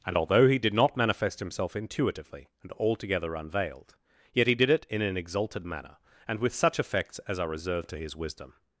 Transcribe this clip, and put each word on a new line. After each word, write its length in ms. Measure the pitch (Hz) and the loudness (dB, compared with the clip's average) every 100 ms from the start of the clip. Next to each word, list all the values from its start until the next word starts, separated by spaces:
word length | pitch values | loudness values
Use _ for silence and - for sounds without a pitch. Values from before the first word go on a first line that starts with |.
And 120 | - 87 | 0 0
although 300 | 80 101 131 | 4 6 6
He 120 | 135 | 4
did 140 | 107 | 0
not 240 | 104 135 127 | 2 2 2
manifest 420 | 113 - 101 - | 0 0 -2 -4
Himself 360 | 92 - 92 | -8 -4 -4
intuitively 720 | 104 107 - 120 - - 71 67 _ | -4 -6 -2 -2 -2 -12 -16 -18 _
and 100 | 90 | -18
altogether 640 | - 110 113 101 92 82 | -2 0 0 -2 -2 -2
unveiled, 600 | 80 78 98 87 67 - _ _ _ _ | -6 -4 -2 -2 -6 -20 _ _ _ _
yet 140 | 123 120 | 2 4
He 80 | |
did 140 | 120 127 | 4 4
it 160 | 156 - | 4 2
in 120 | 107 | -2
an 160 | 104 92 | 0 -2
exalted 480 | 85 98 107 101 | -2 -2 -2 -6
manner 320 | 85 80 65 - _ _ - | -8 -8 -10 -20 _ _ -8
and 120 | 107 | -2
with 160 | 123 | -2
such 240 | - 170 - | 2 2 2
effects 400 | 131 98 - - - | -2 -2 -2 -8 -6
as 120 | 92 | -4
are 100 | 85 | -2
reserved 400 | 78 87 87 - | -2 -2 -2 -4
to 80 | 76 | -8
his 180 | 80 | -8
wisdom. 380 | 78 80 - 67 _ _ _ | -6 -8 -8 -16 _ _ _